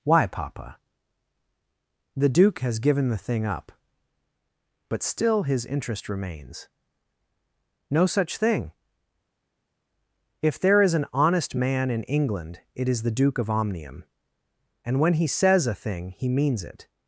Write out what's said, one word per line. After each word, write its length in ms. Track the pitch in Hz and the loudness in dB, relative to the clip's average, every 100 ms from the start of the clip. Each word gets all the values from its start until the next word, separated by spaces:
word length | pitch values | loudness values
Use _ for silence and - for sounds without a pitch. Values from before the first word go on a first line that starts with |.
"Why, 220 | 143 160 | 4 4
papa?" 540 | 101 - 71 - 60 - _ _ _ _ _ _ _ _ _ _ _ _ _ | 4 -4 -8 -10 -14 -16 _ _ _ _ _ _ _ _ _ _ _ _ _
"The 140 | 135 139 | 0 2
Duke 300 | 139 202 - | 6 4 4
has 200 | 127 110 | -4 0
given 300 | 131 139 131 | 2 2 0
the 100 | 110 | -2
thing 260 | - 117 | -2 -2
up." 260 | 110 78 - _ _ _ _ _ _ _ _ _ _ _ _ | -2 -4 -8 _ _ _ _ _ _ _ _ _ _ _ _
"But 140 | 113 | -6
still 400 | - - 226 220 | -6 -2 0 2
his 200 | 143 131 | 0 -2
interest 460 | 120 143 123 107 - | -2 -4 -4 -6 -4
remains." 600 | 98 95 78 64 - - _ _ _ _ _ _ _ _ _ _ _ _ | -4 -4 -8 -12 -16 -18 _ _ _ _ _ _ _ _ _ _ _ _
"No 200 | 147 180 | 0 2
such 300 | 208 170 - | 0 -2 -2
thing! 340 | 226 185 78 _ _ _ _ _ _ _ _ _ _ _ _ _ _ _ _ _ | 0 0 -4 _ _ _ _ _ _ _ _ _ _ _ _ _ _ _ _ _
If 160 | 156 - | -2 2
there 240 | 190 202 | 4 4
is 120 | 196 | 4
an 120 | 160 143 | 2 -2
honest 420 | 131 156 180 - | 2 2 2 -2
man 380 | 127 127 131 131 | -2 -2 0 -2
in 100 | 117 | -2
England 560 | - 147 143 98 80 87 _ | -2 0 0 -2 -6 -14 _
it 140 | - 127 | -4 -2
is 160 | 120 | 0
the 100 | 117 | -2
Duke 240 | 113 139 135 | 2 2 2
of 100 | 107 | -2
Omnium, 560 | 110 107 90 73 71 - _ _ _ _ _ _ _ | -2 -2 -4 -8 -14 -18 _ _ _ _ _ _ _
and 140 | - 131 | -2 2
when 160 | 160 | 2
he 140 | 160 165 | 2 0
says 400 | - 190 190 127 | 2 4 4 2
a 80 | 101 | -2
thing 340 | 110 90 90 | -4 -6 -8
he 180 | - 127 | -6 -2
means 360 | 131 147 113 | 0 0 -2
it. 240 | 80 - - _ | -6 -14 -20 _